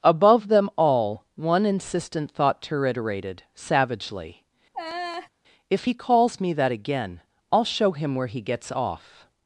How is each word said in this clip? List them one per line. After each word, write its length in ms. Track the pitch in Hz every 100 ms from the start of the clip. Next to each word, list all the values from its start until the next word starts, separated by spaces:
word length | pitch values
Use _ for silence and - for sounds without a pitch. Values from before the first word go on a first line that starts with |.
Above 440 | 160 165 202 233 208
them 200 | 214 202 -
all, 480 | 156 127 104 107 _
one 300 | - 160 175
insistent 640 | 208 196 - 180 - 165 151
thought 340 | - 143 - -
reiterated, 720 | 147 135 123 110 98 95 92 _
savagely, 920 | - - 143 127 110 - 98 80 - _ _ _ - 330 339 349 339 - _ _ _ _
"If 160 | 196
he 100 | 254
calls 480 | 233 - 233 233 -
me 140 | 180
that 160 | 147 131
again, 500 | 117 104 135 101 87 _ _ _
I'll 160 | 202 233
show 240 | - 208
him 240 | 147 151
where 160 | 131 127
he 80 | 120
gets 320 | 107 120 -
off!" 560 | 131 113 82 - - _ _